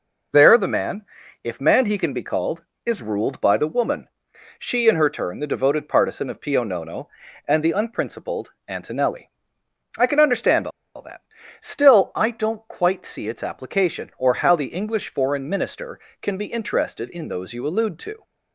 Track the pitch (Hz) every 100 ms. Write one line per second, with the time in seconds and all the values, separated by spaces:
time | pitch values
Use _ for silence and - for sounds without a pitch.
0 | _ _ _ 147 151 156 175 107 98 196
1 | _ - - _ 120 - 143 226 220 208
2 | 156 123 - 98 92 165 _ _ - 104
3 | 110 101 110 - 104 107 156 233 202 87
4 | 65 _ _ _ - - - 240 233 165
5 | 151 - 92 101 147 120 131 147 117 123
6 | 98 - 135 113 - 135 113 90 80 95
7 | 147 _ - - - 156 156 175 226 -
8 | 127 - - 87 117 _ - 92 - 127
9 | 135 76 _ _ _ _ _ _ _ -
10 | 240 285 294 233 185 127 85 - _ -
11 | - - _ - - - - - 285 226
12 | - - 220 233 214 226 _ - 180 185
13 | - - 107 120 98 - 127 196 185 -
14 | 98 _ 127 - 151 170 135 185 214 220
15 | - - 135 143 135 190 123 - 73 95
16 | - _ - 190 208 233 - 113 87 -
17 | 123 175 135 92 92 120 139 190 226 156
18 | - - _ _ _